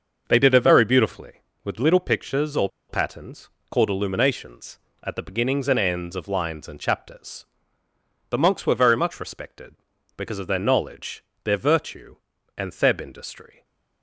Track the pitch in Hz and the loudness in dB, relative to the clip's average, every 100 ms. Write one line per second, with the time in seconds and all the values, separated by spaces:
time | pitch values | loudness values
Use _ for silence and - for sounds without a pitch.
0 | _ _ _ 120 131 127 120 156 107 127 | _ _ _ 4 6 6 8 6 6 4
1 | 110 - 67 _ _ _ 104 95 143 175 | 4 -2 -18 _ _ _ -8 0 2 2
2 | - 110 - 139 151 135 98 _ _ 101 | 2 -2 -2 -4 -2 -2 -2 _ _ -4
3 | 80 - - - - _ _ 127 104 98 | -4 -6 -16 -16 -20 _ _ 0 2 0
4 | 101 95 135 - - 60 - - _ _ | -2 0 0 -2 -14 -18 -20 -20 _ _
5 | - 95 87 101 120 139 127 123 95 90 | -10 -8 -8 -4 -2 -2 0 0 0 -2
6 | 87 90 87 95 82 80 - 73 - 107 | -4 -8 -4 -4 -4 -8 -12 -8 -4 -4
7 | - - - - _ _ _ _ _ _ | -6 -20 -18 -18 _ _ _ _ _ _
8 | _ _ _ 123 165 190 - 117 123 117 | _ _ _ 0 2 2 -2 4 4 4
9 | 165 - - - - - 64 _ _ _ | -2 -4 -12 -12 -16 -16 -20 _ _ _
10 | _ - 98 101 92 95 110 127 69 62 | _ -10 -6 -6 -2 -2 2 2 0 -12
11 | - - _ _ - 101 131 160 - - | -14 -14 _ _ -2 0 2 0 -2 -16
12 | - - _ _ _ - 98 - 135 90 | -18 -20 _ _ _ -8 -8 0 0 0
13 | 78 - - - - _ _ _ _ _ | -8 -12 -16 -16 -20 _ _ _ _ _